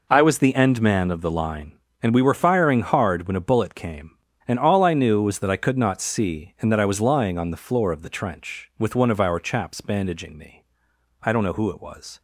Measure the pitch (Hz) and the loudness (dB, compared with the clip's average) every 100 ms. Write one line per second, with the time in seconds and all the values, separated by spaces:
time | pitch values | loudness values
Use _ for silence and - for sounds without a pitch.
0 | _ 135 156 139 135 135 131 120 110 98 | _ 4 4 4 2 4 2 4 2 2
1 | 90 85 85 82 80 78 76 _ _ _ | 0 -2 -2 -2 -4 -6 -12 _ _ _
2 | 117 120 131 131 175 185 156 123 104 151 | 0 2 2 2 2 4 2 2 2 2
3 | 107 87 87 95 87 123 95 - 87 76 | 2 0 -2 -4 0 0 0 -8 -12 -12
4 | 78 _ _ _ - 123 151 190 180 151 | -16 _ _ _ -6 0 4 4 4 2
5 | 123 104 104 98 95 95 - 131 110 90 | 2 2 0 -2 -2 0 -2 0 -2 -2
6 | - - 101 78 82 _ 110 110 101 98 | -6 -4 -4 -4 -12 _ 0 2 0 0
7 | 117 147 104 87 85 82 - 123 101 80 | 0 0 0 -2 -6 -8 -4 -2 -2 -4
8 | 82 - 101 - - - - _ 110 120 | -8 -8 -8 -10 -14 -16 -18 _ -4 2
9 | 123 104 92 87 - 120 87 - - 104 | 2 2 0 0 -4 -6 -6 -10 -6 -4
10 | 95 82 87 78 78 _ _ _ _ _ | -4 -6 -12 -18 -20 _ _ _ _ _
11 | _ _ 117 113 98 85 107 78 76 - | _ _ -2 -2 -2 -2 -4 -6 -16 -18
12 | - - | -20 -20